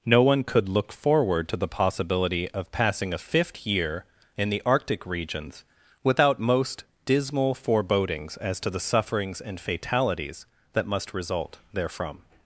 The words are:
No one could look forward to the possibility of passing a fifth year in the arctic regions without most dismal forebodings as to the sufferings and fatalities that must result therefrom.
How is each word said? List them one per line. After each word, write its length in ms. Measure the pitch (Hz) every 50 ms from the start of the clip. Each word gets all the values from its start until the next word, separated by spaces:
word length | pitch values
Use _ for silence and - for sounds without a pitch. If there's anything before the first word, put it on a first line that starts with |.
| _
No 180 | 113 117 120 127
one 200 | 135 139 139 127
could 240 | - - 120 98
look 240 | 95 95 104 101 -
forward 560 | - - - 147 151 156 127 98 87 82 82 -
to 80 | -
the 100 | 87 92
possibility 840 | 85 - - 98 85 - - 92 85 92 92 92 87 90 87 87 -
of 200 | - 98 87 _
passing 420 | - - 113 107 98 - 98 92 87
a 60 | 80
fifth 480 | - - - 160 170 - - - -
year 380 | 104 101 95 82 78 78 90 - _ _ _ _ _ _
in 140 | - 101 104
the 120 | 104 104 -
arctic 400 | 123 131 143 - - 113 - -
regions 580 | 92 90 87 82 80 - 78 76 - - - _ _ _ _ _ _ _ _ _
without 360 | 135 131 - 147 143 135 -
most 460 | 113 120 123 131 131 - - - - _ _ _ _
dismal 480 | - 131 143 139 131 147 139 135 135 127
forebodings 800 | - - - 113 107 98 90 104 101 95 92 82 76 76 78 -
as 220 | - - 98 95 -
to 100 | - 104
the 80 | 90 87
sufferings 640 | - - - 113 107 - - 104 98 95 92 -
and 180 | - 107 95 90
fatalities 880 | - - 90 82 - - 127 123 135 110 87 80 76 69 - - - _ _ _ _ _ _
that 140 | 113 87
must 260 | - 104 98 - - -
result 460 | 95 87 85 95 85 76 - - - _ _ -
therefrom. 500 | 98 87 82 - - 90 78 71 - _ _ _ _ _